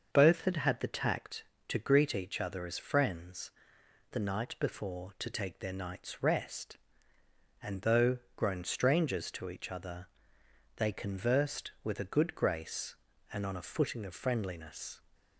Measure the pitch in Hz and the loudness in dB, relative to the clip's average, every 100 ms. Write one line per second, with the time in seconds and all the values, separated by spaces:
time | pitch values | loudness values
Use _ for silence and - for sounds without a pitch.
0 | _ - 151 175 - 170 135 123 120 - | _ 8 8 6 0 0 0 0 -4 -2
1 | 123 - - - - _ - 110 - 139 | 0 0 -4 -14 -14 _ -6 -4 6 6
2 | 151 104 92 - 92 92 87 - - 143 | 6 -2 -4 -4 -4 -4 -6 -8 0 2
3 | 127 85 85 90 - _ _ _ _ _ | 2 -2 -10 -12 -14 _ _ _ _ _
4 | _ 113 101 101 123 - 131 - 101 90 | _ -2 0 0 -4 -2 -4 -2 -6 -6
5 | 92 - - - 98 - 95 95 90 90 | -8 -8 -8 -4 -6 -6 -6 -4 -6 -8
6 | - - 143 151 - - - - _ _ | -12 -2 0 0 -4 -12 -12 -16 _ _
7 | _ _ _ _ _ _ 107 98 110 117 | _ _ _ _ _ _ -8 -2 4 6
8 | 120 127 - - 107 92 87 - 127 165 | 4 2 -8 -2 0 0 -4 2 4 4
9 | 156 90 - - 92 90 - 92 90 87 | 2 -2 -4 -8 -8 -8 -8 -6 -6 -8
10 | 90 _ _ _ _ - _ - 110 - | -10 _ _ _ _ -20 _ -2 -2 -2
11 | 101 98 117 131 147 - - - 110 98 | -4 0 4 4 2 -4 -10 -6 -4 -2
12 | 98 143 160 - 110 82 80 - - - | 2 2 2 2 0 0 -6 -8 -10 -14
13 | _ _ _ 104 98 92 - - 143 120 | _ _ _ -4 -2 -4 -6 -2 0 -2
14 | 98 - 131 120 95 87 78 - - - | -8 -4 0 0 -2 -6 -10 -12 -14 -14
15 | _ _ _ | _ _ _